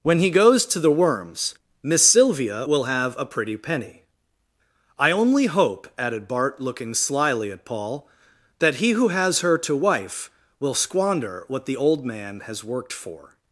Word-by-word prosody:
When 165 +2 +3
he 185 +2 +2
goes 235 +6 +6
to 240 -7 0
the 160 -2 +3
worms 145 - 0 0.3
Miss 165 +3 +4
Sylvia 170 - +5
will 150 -3 0
have 125 -1 -2
a - - -5
pretty 110 0 -6
penny. 150 -2 -8 0.9
I 145 +2 +4
only 250 +9 +3
hope," 200 -4 -1
added 115 -4 -5
Bart, 130 +2 -3
looking 125 -3 -8
slyly 135 -5 0
at 95 -1 -16
Paul, 120 +5 -9 0.5
"that 160 -2 +3
he 230 +3 +2
who 235 +1 +2
has 185 -2 +1
her 170 -2 +2
to 155 -3 -2
wife - - -2 0.3
will 140 -2 -3
squander 190 0 -2
what 135 0 -7
the 135 - -4
old 145 -1 0
man 100 -4 -10
has 110 +1 -11
worked 125 +3 -8
for." - - -14
140 Hz, 170 wpm, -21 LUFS, 120-175 Hz, 0.9 s, goes